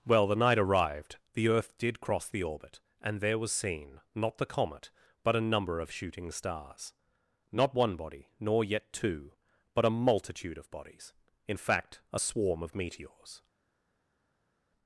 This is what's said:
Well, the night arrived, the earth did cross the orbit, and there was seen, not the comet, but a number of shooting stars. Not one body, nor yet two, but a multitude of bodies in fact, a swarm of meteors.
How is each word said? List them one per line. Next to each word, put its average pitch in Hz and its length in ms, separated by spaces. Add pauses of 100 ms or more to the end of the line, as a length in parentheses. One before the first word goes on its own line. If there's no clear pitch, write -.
Well, 110 220
the 104 80
night 117 220
arrived, 90 600 (160)
the 113 140
earth 113 300
did 117 240
cross 98 260
the 98 160
orbit, - 360 (220)
and 107 200
there 110 180
was 110 120
seen, 76 500 (140)
not 110 220
the 139 80
comet, - 440 (340)
but 113 120
a 113 60
number 101 380
of 82 120
shooting 87 400
stars. 78 640 (580)
Not 127 220
one 117 220
body, 80 340 (100)
nor 110 240
yet 104 300
two, 76 400 (400)
but 117 120
a 113 40
multitude 107 680
of - 120
bodies - 440 (360)
in 98 80
fact, - 420 (140)
a - 60
swarm 90 440
of 82 140
meteors. - 640 (1400)